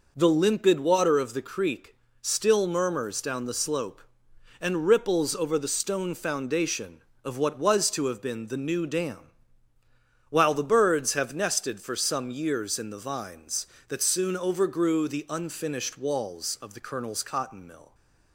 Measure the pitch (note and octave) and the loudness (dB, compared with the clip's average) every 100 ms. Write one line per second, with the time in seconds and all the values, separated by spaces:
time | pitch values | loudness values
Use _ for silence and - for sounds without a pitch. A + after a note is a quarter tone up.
0 | _ C3+ E3+ D#3 G3 A3 F#3+ D#3+ C#3 F3+ | _ 2 4 6 4 4 4 4 4 4
1 | F3 D3 B2+ B2+ - - F#3 A2+ - _ | 6 4 2 -6 -6 -2 -2 -2 -12 _
2 | _ _ - - G#3+ G#3+ F#3+ E3+ F3+ D#3+ | _ _ -4 0 4 4 4 0 0 0
3 | A2 F#2+ C#3+ B2+ B2 A#2+ - D3 G#2 - | -4 -4 -4 -4 -4 -4 -2 -2 -4 -10
4 | - _ _ - - - F3+ F3 D#3+ A#3 | -20 _ _ -20 -20 -6 -2 0 6 4
5 | G3 F3 D3 G3+ D#3 D#3 C#3 - - G3 | 6 0 0 -2 0 0 0 -2 -2 -2
6 | F#3 E3 E3 C#3+ B2+ D#3+ D#3+ - F#2 E2 | -2 -4 -4 -4 -2 0 0 -4 -8 -14
7 | _ _ C3+ B2+ D3 C3+ F3 G#3+ - - | _ _ -10 0 -2 2 2 4 2 0
8 | C3+ A#2 C3 A2+ A2 C3 C#3+ F3 D#3+ D#3+ | -2 -2 -6 -6 -6 -6 -2 -2 -2 -2
9 | E3 G2 - _ _ _ _ _ _ _ | -4 -8 -18 _ _ _ _ _ _ _
10 | _ _ _ D3+ D#3 D3 C#3+ A3+ G3 D#3 | _ _ _ 4 4 4 4 4 6 4
11 | B2+ D3 B2 D3 F#3+ - C3+ G2+ - A#2+ | 2 -2 -2 -2 -2 -2 -4 -8 -6 -2
12 | - C#3+ B2+ B2 D#3 C3 G#2 - A2 G#2 | -2 -2 -4 -4 -2 -2 -4 -6 -6 -8
13 | A#2+ C#3 G2 E2 D#2 - - - _ C3+ | -8 -8 -8 -14 -6 -6 -6 -18 _ -2
14 | - F3+ F#3 F3+ F3+ F3+ F#3+ D#3 E3+ D#3+ | 0 2 0 0 -2 0 0 2 2 2
15 | D3+ D3 D3 D#3+ E3+ - D#3+ C#3 - - | 0 -4 -4 -6 -6 -6 -6 -4 -6 -4
16 | C#3 C#3 G#2 F2 - - A2+ G2+ - C3 | -2 -2 -4 -6 -6 -6 -10 -14 -10 -8
17 | A#2 G#2+ - C#3 A#2 G2+ F2 E2 E2 _ | -6 -6 -4 -4 -4 -10 -18 -20 -20 _
18 | _ _ _ | _ _ _